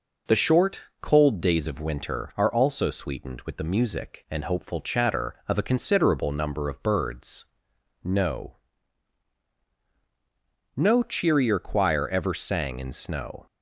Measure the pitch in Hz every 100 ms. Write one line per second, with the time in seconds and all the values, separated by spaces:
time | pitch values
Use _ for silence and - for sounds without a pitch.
0 | _ _ - 110 - 160 190 - - _
1 | - 147 147 101 90 82 78 69 78 73
2 | - 64 55 - 104 117 139 - 85 -
3 | - 67 67 62 - - 80 98 120 -
4 | - - _ 78 73 90 - 85 - 120
5 | 120 62 58 - - 98 - 127 - 202
6 | 143 71 73 73 76 71 73 69 107 101
7 | 62 60 - - - _ _ _ _ _
8 | 90 98 90 58 50 _ _ _ _ _
9 | _ _ _ _ _ _ _ _ _ _
10 | _ _ _ _ _ _ _ - 185 247
11 | 240 - 170 147 123 98 - 104 92 78
12 | 71 92 90 - - 92 71 64 65 -
13 | - 76 58 - - _